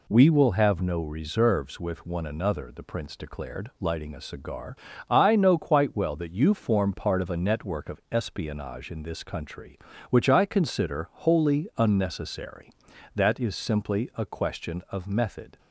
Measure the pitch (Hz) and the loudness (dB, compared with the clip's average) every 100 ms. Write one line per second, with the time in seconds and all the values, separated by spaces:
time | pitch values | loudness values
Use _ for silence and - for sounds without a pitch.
0 | _ 107 151 151 135 95 107 85 90 85 | _ 8 8 8 4 4 2 2 0 -2
1 | 78 78 78 - 117 87 67 - 85 82 | -4 -8 -6 2 2 2 -2 -8 -6 -6
2 | - 85 78 76 98 82 62 76 - 87 | -6 -6 -6 -2 -2 -2 -8 -14 -10 -8
3 | 76 - - - 69 - 104 _ 87 82 | -8 -12 -12 -10 -8 -8 -10 _ -4 -2
4 | 76 69 - 69 69 65 - 135 - - | -6 -10 -12 -12 -10 -10 -10 -14 -16 -18
5 | - 127 190 220 190 170 - 147 143 110 | 0 4 6 6 4 4 2 2 2 0
6 | 87 76 85 92 165 208 - 107 101 95 | -2 -2 -6 2 2 2 0 2 2 0
7 | 107 92 90 85 92 110 101 78 - 76 | 0 0 0 0 0 0 -2 -6 -6 -12
8 | _ 120 - - 78 73 67 62 71 82 | _ -4 -4 -6 -6 -6 -8 -10 -10 -10
9 | 78 80 - 87 76 - - - - - | -8 -10 -8 -8 -8 -12 -16 -20 -20 -20
10 | - 127 - 139 202 202 156 - 87 71 | 2 2 6 4 4 0 0 0 -2 -2
11 | 98 - - 165 151 143 180 - 110 101 | -6 -2 2 4 4 0 -2 0 2 4
12 | 92 - 87 - - - - _ - - | 0 -4 -10 -10 -12 -16 -20 _ -20 -20
13 | - - 98 110 117 - - 107 - 101 | -10 2 2 2 -2 -4 0 0 2 -2
14 | 120 - 107 - 90 - - 85 - 98 | -2 -6 -8 -4 -4 -4 -8 -8 -6 -8
15 | 92 104 120 - 110 - _ | -4 -2 -2 -6 -16 -20 _